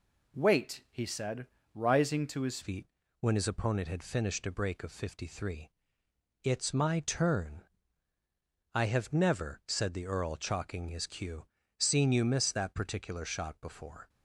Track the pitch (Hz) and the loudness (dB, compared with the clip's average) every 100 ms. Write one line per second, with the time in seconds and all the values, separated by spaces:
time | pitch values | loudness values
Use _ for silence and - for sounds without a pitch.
0 | _ _ _ 135 185 160 - - _ - | _ _ _ 4 6 6 2 -14 _ -8
1 | 117 - 107 113 127 _ _ 110 113 135 | -6 -4 -6 -6 -10 _ _ 0 4 6
2 | 143 151 147 143 131 - - 92 - _ | 6 2 -2 -2 -2 -4 -6 -8 -8 _
3 | _ _ 117 107 95 95 117 104 85 90 | _ _ 2 2 2 0 0 0 -2 -6
4 | - 127 107 - 101 90 101 - 90 - | -2 0 0 -2 -4 -2 -2 -2 -10 -6
5 | 98 - 90 - 104 80 78 _ _ _ | -8 -6 -12 -6 -6 -6 -12 _ _ _
6 | _ _ _ _ 131 123 - 135 151 165 | _ _ _ _ -2 -2 0 0 2 0
7 | - - 170 127 80 76 _ _ _ _ | -2 2 2 2 -2 -12 _ _ _ _
8 | _ _ _ _ _ _ _ 117 113 123 | _ _ _ _ _ _ _ -2 2 0
9 | 107 156 180 127 76 69 - - 101 87 | 0 2 4 2 -4 -10 -6 -2 -2 -2
10 | 90 95 85 80 - 95 - 92 85 87 | -2 0 0 -4 -2 -4 -2 -6 -6 -6
11 | - - 92 80 - _ _ _ - 143 | -8 -6 -6 -8 -12 _ _ _ 4 6
12 | 139 123 117 131 - - 95 - 98 98 | 6 6 4 4 2 0 -2 -2 -4 -4
13 | - 85 - - 80 - 82 - 78 - | -6 -6 -4 -4 -6 -8 -12 -12 -14 -14
14 | - _ | -20 _